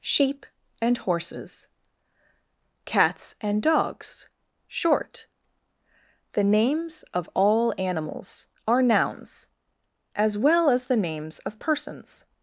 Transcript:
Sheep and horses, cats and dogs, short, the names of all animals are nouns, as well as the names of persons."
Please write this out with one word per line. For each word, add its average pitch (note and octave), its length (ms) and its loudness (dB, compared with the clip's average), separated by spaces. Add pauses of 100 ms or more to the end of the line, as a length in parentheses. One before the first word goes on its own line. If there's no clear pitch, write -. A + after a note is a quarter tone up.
Sheep - 440 0 (340)
and A#3+ 160 2
horses, - 680 -4 (1160)
cats F3+ 540 0
and G#3 240 -2
dogs, - 680 -2 (360)
short, - 640 -2 (1040)
the G#3 120 2
names B3+ 600 2 (100)
of - 200 -2
all A3 440 2
animals F3+ 680 -4 (180)
are B3 160 2
nouns, F#3+ 680 0 (680)
as G#3+ 220 2
well D#4+ 320 4
as B3+ 160 2
the B3+ 100 0
names D#3 440 -2
of - 200 -10
persons." - 640 -4 (200)